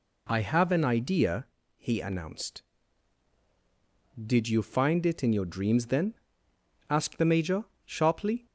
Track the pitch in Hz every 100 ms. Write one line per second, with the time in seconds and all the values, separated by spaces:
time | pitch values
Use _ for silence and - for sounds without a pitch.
0 | _ _ - 113 101 156 180 175 139 117
1 | 139 185 95 87 - _ _ _ - 110
2 | 90 95 80 - - - _ _ _ _
3 | _ _ _ _ _ _ _ _ _ _
4 | _ 120 110 123 110 110 107 - 139 170
5 | 170 165 120 107 90 90 101 120 117 135
6 | 202 - _ _ _ _ _ _ _ 151
7 | - - 165 165 160 190 - _ - -
8 | 160 170 208 240 _